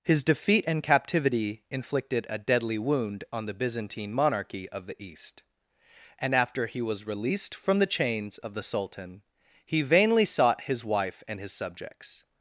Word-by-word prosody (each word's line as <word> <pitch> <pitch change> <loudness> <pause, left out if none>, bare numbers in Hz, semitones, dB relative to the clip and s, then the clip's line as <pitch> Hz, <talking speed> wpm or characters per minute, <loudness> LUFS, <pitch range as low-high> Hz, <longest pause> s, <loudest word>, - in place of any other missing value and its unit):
His 160 -5 +4
defeat 200 +7 +4
and 160 -1 0
captivity 135 -8 +2
inflicted 130 -1 -3
a 110 - -3
deadly 115 0 +1
wound 110 -5 -2
on 115 -2 -5
the 105 - -6
Byzantine 110 -2 -4
monarchy 100 -9 -1
of 95 -2 -10
the 105 - -12
East; 90 -6 -12 0.8
and 135 0 0
after 125 -1 +2
he 120 +2 -7
was 110 -2 -4
released 115 - -1
from 195 +1 +1
the 200 - +5
chains 110 - -1
of 115 -3 -11
the 105 -1 -6
sultan, 95 0 -3 0.4
he 160 -1 +1
vainly 210 - +6
sought 120 - +4
his 125 -4 -3
wife 100 -4 -2
and 105 -2 -7
his 100 -1 -7
subjects. - - -5
115 Hz, 165 wpm, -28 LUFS, 105-140 Hz, 0.8 s, vainly